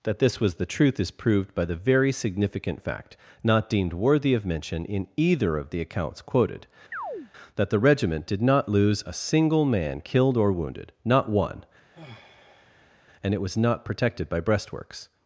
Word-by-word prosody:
That 105 -1 -3
this 130 -2 +2
was 105 -6 +1
the 90 - -4
truth 135 - +2
is 95 -1 -2
proved 100 -2 0
by 85 -3 -1
the 85 0 -5
very 130 +9 +3
significant 105 -6 -3
fact, - - -9 0.3
not 110 -1 +3
deemed 95 -5 0
worthy 135 - +3
of 110 -5 0
mention 80 -1 -5
in 100 -2 -5
either 155 - +2
of 70 -1 -7
the 85 0 -5
accounts 80 - -6
quoted, - - 0 0.9
that - - 0
the 105 - +2
regiment 105 - +3
did 100 -2 -3
not 135 +2 +3
lose 105 0 +3
a 90 - -12
single 155 - +2
man 80 - -1
killed 130 - +2
or 105 -2 +4
wounded; 80 -8 -6
not 125 +1 +3
one, 100 -4 -1 1.6
and 100 +1 0
it 100 - -4
was 100 +3 -4
not 120 +1 +1
protected - - -2
by 85 - -3
breastworks. 105 +4 -4
105 Hz, 175 wpm, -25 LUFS, 90-130 Hz, 1.6 s, or